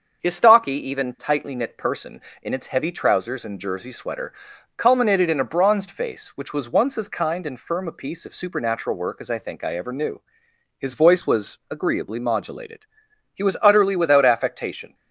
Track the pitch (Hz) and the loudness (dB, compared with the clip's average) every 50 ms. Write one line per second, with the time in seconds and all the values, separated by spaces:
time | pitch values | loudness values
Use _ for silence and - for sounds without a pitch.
0 | _ _ _ _ - 175 170 - - 233 202 170 - 139 135 143 - 131 131 131 | _ _ _ _ -4 -4 0 6 8 8 8 8 6 0 -6 -4 -4 -6 -4 -4
1 | 131 123 123 _ - - 151 147 - - 131 123 120 - _ - - 123 139 - | -4 -4 -6 _ -2 -2 -2 -2 -2 -8 -6 -6 -6 -6 _ -4 -4 -4 -4 -4
2 | - 64 58 - - - - - _ 104 123 131 - - - 131 135 170 175 - | -8 -14 -14 -16 -20 -20 -20 -10 _ -6 -6 -6 -6 -4 -2 -2 -2 -2 -6 0
3 | - 120 107 95 92 117 127 123 - 104 101 87 95 101 - 95 - 127 - - | 2 2 2 2 0 -4 -8 -8 -8 -10 -10 -6 -6 -6 -6 -6 -6 -12 -12 -8
4 | - - 76 - - - _ - - - - - _ _ _ - - 240 254 254 | -8 -8 -6 -6 -8 -10 _ -18 -20 -20 -20 -20 _ _ _ 2 4 4 4 4
5 | 240 214 202 185 180 160 160 143 131 110 - 175 185 202 214 202 190 - - - | 4 2 4 4 2 2 2 0 0 0 2 2 4 4 2 2 -2 -6 -6 -6
6 | 92 69 64 - - - _ - 139 - - 147 123 117 139 190 247 277 - 233 | -6 -6 -6 -8 -12 -12 _ -10 -10 -4 -4 -6 -4 0 2 2 2 2 -2 -4
7 | 196 - - - 170 156 165 185 165 147 131 - - - 170 180 190 175 - - | -6 -6 -4 -4 -2 -2 -2 -4 -6 -8 -8 -8 -6 -4 -4 -4 -4 -6 -8 -8
8 | - 135 165 - - - - - - 180 - 151 117 113 113 - - 123 110 87 | -8 -8 -8 -8 -10 -12 -10 -8 -8 -6 -6 -4 -2 -2 -2 -2 -2 -4 -2 -2
9 | 87 95 104 _ 113 - 120 110 - - 82 80 - 80 85 87 90 123 123 139 | -2 -4 -4 _ -6 -6 -6 -4 -4 -8 -8 -6 -6 -4 -4 -4 -6 -6 -4 -4
10 | 151 131 73 - _ _ _ _ _ _ _ _ _ _ _ _ - 131 - - | -4 -4 -4 -8 _ _ _ _ _ _ _ _ _ _ _ _ -6 -6 0 6
11 | 156 170 180 175 - 147 123 110 101 - - _ _ _ 151 151 185 170 127 90 | 6 6 6 6 4 2 2 2 0 -4 -12 _ _ _ -8 -2 -2 0 0 -2
12 | - - 110 120 123 120 113 107 87 - 71 62 57 - - - _ _ _ _ | -4 -4 -6 -4 -2 0 0 -2 -2 -6 -10 -10 -12 -12 -14 -20 _ _ _ _
13 | _ _ _ _ _ _ _ - 196 196 - - - 208 208 214 196 196 196 175 | _ _ _ _ _ _ _ -2 -2 -2 0 4 4 6 6 6 4 2 2 0
14 | 170 143 143 143 131 127 117 - - 123 - - 127 95 87 - - 90 _ _ | 4 6 6 6 6 6 4 4 0 -4 -4 -4 -8 -8 -8 -10 -14 -18 _ _
15 | _ _ | _ _